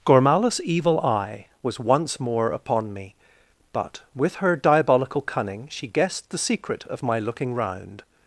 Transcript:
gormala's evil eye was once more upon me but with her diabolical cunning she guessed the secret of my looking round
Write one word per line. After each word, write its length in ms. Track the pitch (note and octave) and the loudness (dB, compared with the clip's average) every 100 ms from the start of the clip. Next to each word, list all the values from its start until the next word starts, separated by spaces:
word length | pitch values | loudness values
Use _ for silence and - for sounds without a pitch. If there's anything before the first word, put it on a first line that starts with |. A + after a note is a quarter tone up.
gormala's 560 | - C3 C3+ E3+ A#3 - | 8 6 8 4 0 -2
evil 380 | D4+ E3+ E3+ D#3+ | -2 0 2 2
eye 440 | C#3+ A2 G2+ G2+ - _ | 2 0 -2 -10 -16 _
was 180 | C3 G#2+ | -6 -4
once 400 | A#2 C#3 D#3+ - | 2 2 2 -4
more 300 | B2 A#2 A2+ | -2 0 0
upon 420 | - - A2+ A2 | -2 -2 -2 -2
me 260 | G2 G2 _ _ _ _ _ _ | -10 -14 _ _ _ _ _ _
but 280 | A#2+ G2 - _ | -6 -6 -12 _
with 220 | B2 D#3+ - | -2 -2 0
her 200 | F#3+ E3+ | 0 2
diabolical 640 | D#3+ D3+ D3 B2+ C3 D3 | 4 4 6 4 2 -4
cunning 480 | - - G2+ G2+ C#3 | -4 -4 -4 -8 -12
she 200 | - G#2+ | -12 -4
guessed 420 | C#3 F3+ - _ | 0 0 -2 _
the 80 | F3+ | -6
secret 480 | - A#3 - - - | -2 -4 -4 -8 -8
of 160 | B2 | -6
my 160 | B2+ A2+ | -2 -2
looking 340 | G#2+ - B2+ | -2 -4 -4
round 520 | B2 G#2 F#2 F#2+ G2+ - _ | -2 -4 -6 -12 -18 -20 _